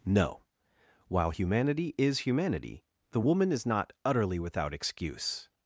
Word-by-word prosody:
No. 95 -2 +3 0.7
While 85 -2 +1
humanity 125 - 0
is 135 0 +3
humanity, 135 +9 -1 0.3
the 115 - +1
woman 175 - +4
is 130 -7 -1
not 110 -4 0
utterly 105 -10 +2
without 85 0 -3
excuse. - - -4
120 Hz, 125 wpm, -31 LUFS, 95-140 Hz, 0.7 s, woman